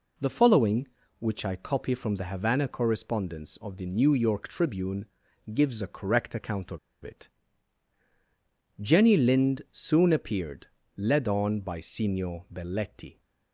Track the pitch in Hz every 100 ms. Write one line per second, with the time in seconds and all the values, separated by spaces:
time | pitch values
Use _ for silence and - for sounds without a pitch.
0 | _ _ 131 - 240 175 107 110 147 _
1 | _ _ 113 - 101 92 - 135 - 123
2 | 110 98 90 95 107 131 139 - 117 110
3 | - 113 92 80 78 - 98 92 92 98
4 | 143 139 113 101 - - 165 95 92 98
5 | 101 _ _ _ - 113 147 113 98 -
6 | 98 117 - 113 - 101 90 87 _ _
7 | - - - _ _ _ _ _ _ _
8 | _ _ _ _ _ _ _ - 104 165
9 | 226 190 123 131 135 135 - - - 156
10 | 180 160 - 98 80 71 - _ _ -
11 | 104 147 113 101 101 107 95 85 - -
12 | 107 95 90 85 - 87 87 98 104 -
13 | - _ _ _ _